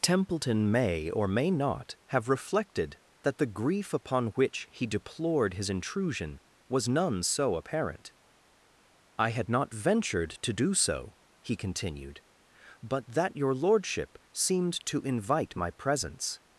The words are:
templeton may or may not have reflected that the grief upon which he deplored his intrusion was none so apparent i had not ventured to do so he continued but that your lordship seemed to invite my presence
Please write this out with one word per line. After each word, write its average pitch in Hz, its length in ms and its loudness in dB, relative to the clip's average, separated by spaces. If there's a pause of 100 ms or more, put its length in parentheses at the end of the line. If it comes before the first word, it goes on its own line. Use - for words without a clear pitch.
templeton 143 680 2
may 90 400 2
or 104 160 2
may 120 240 2
not 135 460 -2 (100)
have 120 200 0
reflected 127 720 0 (240)
that 139 160 0
the 156 80 2
grief 131 480 -2
upon 127 360 0
which - 420 0
he - 160 -4
deplored 113 680 0
his 98 160 -4
intrusion 95 720 -4 (260)
was 123 220 0
none 135 320 2
so 120 340 0
apparent 104 560 -4 (1080)
i 113 100 2
had 113 180 -2
not 123 240 0
ventured 110 600 0 (100)
to 113 120 -2
do 139 200 2
so 65 440 0 (240)
he 117 160 -2
continued 73 640 -6 (600)
but 127 280 -4
that 165 260 0
your 135 180 2
lordship 175 640 2 (140)
seemed 180 540 0
to - 160 -2
invite 123 520 0
my 87 160 -2
presence - 680 -4 (180)